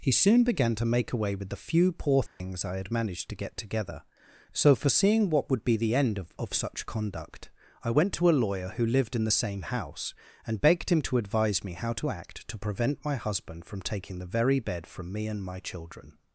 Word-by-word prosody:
He 135 - +2
soon 220 - +7
began 135 - +2
to 115 +2 -2
make 120 +2 +1
away 105 -4 0
with 100 -1 -8
the - - -5
few 175 +2 +3
poor 140 -5 +2
things 95 -2 -7
I 95 0 -4
had 95 0 -7
managed 115 -6 -3
to - - -9
get - - -6
together; 110 -2 -5 0.5
so, 145 - +7
foreseeing 200 - +4
what 150 -3 +1
would 130 -5 +1
be 115 -2 +3
the 115 0 0
end 125 -6 +2
of 95 -4 -9
of - - -6
such - - -2
conduct, 105 -3 -7 0.3
I 115 - -2
went 160 +10 +3
to 175 0 +3
a 150 - +4
lawyer 100 -5 -1
who 115 +3 -1
lived 125 0 +1
in 110 - +1
the 110 - +2
same 100 -3 +1
house, 75 - -5 0.3
and 110 -3 -3
begged 170 +4 +4
him 165 - +5
to 125 - +1
advise 105 -3 +1
me 95 - -6
how 115 +7 -4
to - - -2
act - - -10
to 110 - -7
prevent 120 +8 -2
my 145 -1 0
husband 95 -7 -5
from 100 +3 -9
taking 95 0 -6
the 90 0 -10
very 130 +4 +3
bed 85 -8 -5
from 95 +1 -10
me 110 0 -3
and 105 -2 -4
my 90 0 -8
children." 85 -3 -11
110 Hz, 230 wpm, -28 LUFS, 95-135 Hz, 0.5 s, soon